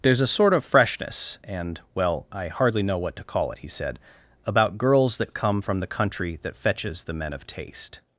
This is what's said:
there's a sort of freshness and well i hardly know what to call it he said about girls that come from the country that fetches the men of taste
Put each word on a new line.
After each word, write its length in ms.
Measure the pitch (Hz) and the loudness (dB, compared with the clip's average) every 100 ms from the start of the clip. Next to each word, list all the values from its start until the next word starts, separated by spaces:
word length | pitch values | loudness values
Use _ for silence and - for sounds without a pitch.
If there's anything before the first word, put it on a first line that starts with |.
there's 180 | 131 127 | 4 4
a 60 | 135 | 2
sort 260 | - 208 | 4 4
of 120 | 175 | 4
freshness 720 | - 139 117 - - - - - | 4 4 4 0 -6 -4 -6 -8
and 360 | - 92 87 82 _ | -10 -6 -6 -8 _
well 320 | - 90 78 - | -2 0 0 -6
i 160 | 98 87 | -10 -10
hardly 340 | - 127 110 | 0 2 2
know 160 | 98 90 | 0 -2
what 180 | 87 - | -4 -8
to 60 | |
call 280 | - 95 71 | -4 -2 -2
it 80 | - | -4
he 80 | - | -10
said 320 | - 71 65 - - _ _ - | -6 -6 -6 -18 -20 _ _ 0
about 320 | 107 107 107 | 2 2 2
girls 400 | 127 139 131 - | 4 4 4 0
that 160 | - | -6
come 260 | - 107 104 | 0 0 0
from 200 | - 98 | 0 -2
the 80 | 90 | -2
country 500 | - 104 - 90 80 | -2 -2 -2 -6 -4
that 180 | - - | -8 -2
fetches 480 | 110 95 110 78 | -2 -2 -4 -6
the 100 | - | -6
men 200 | 80 76 | -6 -6
of 120 | 71 - | -8 -10
taste 540 | - - - - - _ | -12 -10 -8 -8 -12 _